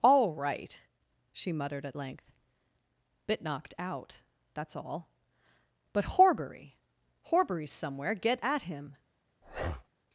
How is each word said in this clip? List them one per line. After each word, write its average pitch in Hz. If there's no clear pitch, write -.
"All 247
right!" 143
she -
muttered 143
at 135
length. 135
"Bit 214
knocked 151
out, 175
that's 156
all! 147
But 202
Horbury! 214
Horbury's 196
somewhere! 143
Get 226
at 269
him!" 147